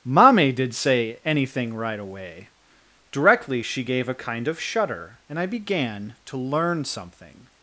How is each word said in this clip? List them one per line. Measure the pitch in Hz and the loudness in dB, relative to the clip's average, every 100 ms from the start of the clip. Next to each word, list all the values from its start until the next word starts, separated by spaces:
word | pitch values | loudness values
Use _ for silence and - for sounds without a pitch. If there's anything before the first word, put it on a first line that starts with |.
"Mame | 123 147 247 233 139 | 2 8 8 8 4
did | 127 131 | 2 -2
say | 110 143 127 113 117 | 0 2 2 2 -4
anything | 156 151 131 139 120 | -2 0 0 -2 -4
right | 113 113 107 | -4 -6 -6
away. | 98 98 92 82 104 _ _ _ _ _ _ | -8 -12 -12 -14 -20 _ _ _ _ _ _
Directly | 139 165 233 - 127 | 2 4 4 0 -4
she | 110 - | -4 -6
gave | 123 127 123 | -2 -2 -2
a | |
kind | 123 - 117 120 | -6 -6 -4 -4
of | 165 | -4
shudder, | - 233 196 92 85 - _ | -4 -2 -2 -4 -12 -20 _
and | 151 | -6
I | 185 | -4
began | 226 202 185 123 104 104 113 - | -6 -2 -2 -2 -4 -12 -14 -10
to | 131 | -8
learn | 131 151 170 170 | -2 0 0 -2
something. | 131 - 87 - 85 - 120 _ | -4 -8 -12 -18 -20 -20 -20 _